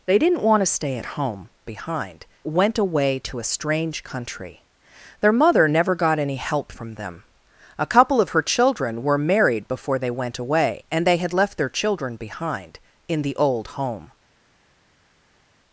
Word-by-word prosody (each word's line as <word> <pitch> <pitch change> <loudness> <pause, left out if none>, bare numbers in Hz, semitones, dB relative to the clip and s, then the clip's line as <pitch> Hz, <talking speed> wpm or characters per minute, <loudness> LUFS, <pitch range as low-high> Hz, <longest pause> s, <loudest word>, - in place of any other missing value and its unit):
They 190 +2 +5
didn't 345 +7 +2
want 215 -1 +4
to - - +2
stay 145 -7 0
at 115 - -9
home, 115 - -5
behind - - -8 0.2
went 195 +8 +1
away 145 -10 +1
to 125 - -8
a - - -9
strange 155 +5 -1
country. 125 -2 -11 0.6
Their 210 0 +5
mother 290 - +6
never 170 +5 +2
got 160 -3 +1
any 140 -2 -2
help 145 +2 -4
from 115 -2 -12
them. 95 -6 -11 0.5
A - - -1
couple 250 0 +6
of 190 - -2
her 160 - +2
children 155 - +1
were 145 0 +2
married 150 - +2
before 130 +1 -3
they 125 -1 -3
went 125 0 -6
away, 145 +6 -1
and 160 +3 -1
they 175 -1 +5
had 175 0 -4
left 200 +2 +1
their 145 -4 -1
children 150 - -2
behind, 110 - -8 0.3
in 155 -3 -2
the 140 -1 -4
old 130 -7 0
home. 120 -6 -6
150 Hz, 170 wpm, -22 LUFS, 125-185 Hz, 0.6 s, mother